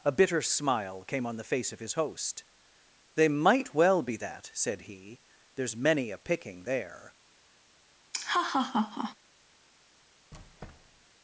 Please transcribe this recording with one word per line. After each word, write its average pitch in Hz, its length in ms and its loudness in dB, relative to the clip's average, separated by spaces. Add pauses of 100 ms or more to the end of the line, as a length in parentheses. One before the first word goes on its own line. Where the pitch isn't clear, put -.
A 147 80 4
bitter 175 300 4
smile 107 640 0
came 127 240 -4
on 117 100 -4
the 110 60 -8
face 127 280 -2
of 110 80 -14
his 110 140 -8
host. - 500 -4 (720)
"They 160 120 6
might 160 480 4
well 175 260 6
be 120 160 -4
that," - 340 -10
said 98 320 -4
he. 101 380 -16 (320)
"There's 123 220 -4
many 135 340 2
a 95 80 -8
picking 98 460 -6
there." 107 540 -6 (4000)